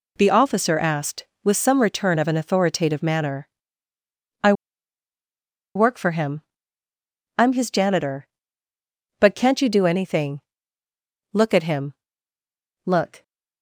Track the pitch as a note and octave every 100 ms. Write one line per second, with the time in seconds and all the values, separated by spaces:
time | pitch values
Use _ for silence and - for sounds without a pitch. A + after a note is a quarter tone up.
0 | _ - G3 G#3+ C4+ G3+ - D#3 D#3+ D3
1 | D3 - _ _ G3+ G#3 - C4+ G#3+ -
2 | G3 D#3+ D#3 D#3+ - F#3 F3 - D#3+ D3
3 | D#3+ D#3+ D3 C#3 - _ _ _ _ _
4 | _ _ _ _ G#3 G3+ _ _ _ _
5 | _ _ _ _ _ _ _ F#3+ A#3 B3
6 | F3+ E3 C#3+ D3 _ _ _ _ _ _
7 | _ _ _ - B3 B3+ A#3 - G3 F#3
8 | D3 C3+ _ _ _ _ _ _ _ _
9 | _ _ G#3 - B3 C4+ B3+ G3+ F3+ F3
10 | F#3 E3 C#3+ C#3+ _ _ _ _ _ _
11 | _ _ _ G3 A3 F#3 D#3+ C#3+ C#3 _
12 | _ _ _ _ _ _ _ _ - F3+
13 | - - _ _ _ _